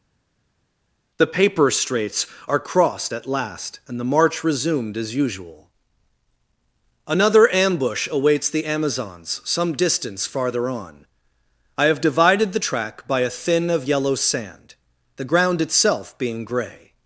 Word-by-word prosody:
The - - +5
paper 185 -7 +3
straits 115 -6 -1 0.2
are - - +2
crossed - - 0
at - - -8
last - - -6
and 120 -1 -8
the 120 - -6
march 155 +5 +2
resumed 145 -7 -1
as 115 +1 -6
usual. 95 - -5 1.4
Another 210 +7 +5
ambush 185 -8 +1
awaits 145 0 +2
the 155 +1 -3
Amazons 130 - -4
some 170 -1 -1
distance 165 - -1
farther 125 -2 -3
on. 85 - -10 0.7
I 145 - +3
have 155 -1 +3
divided 180 +6 +4
the 220 - -2
track 115 - -4
by 130 -2 0
a 125 - 0
thin 170 +6 -1
of 160 -5 -2
yellow 140 -2 +1
sand, - - -2 0.4
the 135 - -8
ground 175 +3 +2
itself 210 +6 +2
being 115 -3 -5
grey. 120 +1 -7
145 Hz, 135 wpm, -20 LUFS, 120-170 Hz, 1.4 s, The